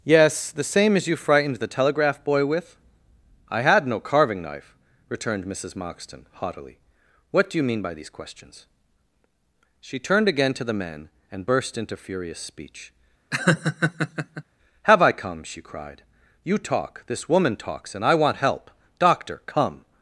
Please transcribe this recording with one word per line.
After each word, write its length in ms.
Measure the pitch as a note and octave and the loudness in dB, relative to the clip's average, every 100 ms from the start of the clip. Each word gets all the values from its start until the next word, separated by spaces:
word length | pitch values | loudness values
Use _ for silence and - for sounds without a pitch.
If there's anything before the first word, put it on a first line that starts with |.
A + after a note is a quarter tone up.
"Yes, 480 | C#3 D#3+ D#3 - - | 6 6 6 2 -8
the 120 | - | -8
same 320 | C3+ G3+ G#3+ G3 | 0 2 4 2
as 100 | D3 | 0
you 80 | |
frightened 420 | D#3+ - D3 C#3+ A#2 | -4 4 2 2 -4
the 100 | A2+ | -6
telegraph 560 | - C3+ D3 D3 C#3 | 0 0 2 -2 -2
boy 240 | - C#3+ C#3 | -2 0 0
with?" 280 | D#3+ - _ _ _ _ _ _ _ _ | -4 -6 _ _ _ _ _ _ _ _
"I 120 | A2 | -2
had 240 | C#3 G3+ | 4 4
no 140 | C3+ G#2 | 2 -6
carving 420 | - C#3+ C#3 F#2+ | 0 2 4 0
knife," 340 | D#2 C#2+ - _ _ _ _ | -8 -12 -16 _ _ _ _
returned 360 | A#2+ A#2+ G#2 | -8 -4 -6
Missus 300 | F#2 F#2+ F#2 | -6 -10 -10
Moxton, 500 | F#2+ F2 - - B1+ C2+ | -10 -12 -12 -18 -20 -20
haughtily. 460 | - F#2+ D2+ C2+ - _ _ _ _ _ | -10 -10 -8 -18 -20 _ _ _ _ _
"What 220 | F3+ F#3+ | 0 0
do 80 | E3+ | -2
you 40 | |
mean 200 | C3 A2+ | -2 -2
by 100 | F#2 | -6
these 160 | D#2+ D2 | -10 -16
questions?" 560 | - D#2 - - - _ _ _ _ _ _ _ _ _ _ _ _ | -16 -16 -18 -20 -20 _ _ _ _ _ _ _ _ _ _ _ _
She 200 | - C3 | -10 -10
turned 280 | - G3+ G#3 | 0 2 2
again 280 | C#3+ C3+ | 2 0
to 80 | C3 | 0
the 100 | A#2 | -4
men 360 | G#2 F2 D#2 D#2 _ _ | -4 -6 -10 -18 _ _
and 160 | F#2+ | -10
burst 320 | F#2 B2+ - A#2+ | 0 0 0 -8
into 200 | G#2 G2+ | -8 -10
furious 420 | - F#2+ E2+ D#2 | -10 -8 -8 -10
speech. 540 | - - D2 - - _ _ _ _ - F3+ D#3+ D#3+ - E3 - D#3+ - - - _ _ _ _ | -14 -16 -18 -18 -20 _ _ _ _ 0 2 2 -2 -2 -4 -2 -6 -6 -10 -14 _ _ _ _
"Have 200 | - G#3 | 4 6
I 80 | D#3 | 6
come?" 320 | - F#2+ E2 | 2 -8 -10
she 180 | D#2 E2 | -12 -16
cried. 440 | - D#2 D2 C#2+ _ _ _ _ | -14 -14 -14 -18 _ _ _ _
"You 140 | D#3 G#3 | -4 -4
talk, 460 | - B2 C#2+ - - | 0 -2 -2 -14 -8
this 220 | A#2+ - | -8 2
woman 280 | E3+ D#3 G#2+ | 2 2 -2
talks, 380 | - C#2+ - | -8 -10 -10
and 100 | G2+ | -2
I 100 | A#2+ | 2
want 220 | D#3+ D3 A2 | 4 4 2
help. 340 | C3+ E2 - _ _ _ | 0 0 -10 _ _ _
Doctor, 440 | F3 D#3 - D2+ - | 2 2 -2 -14 -4
come! 380 | D3+ A2+ C#2+ _ _ | 0 0 -2 _ _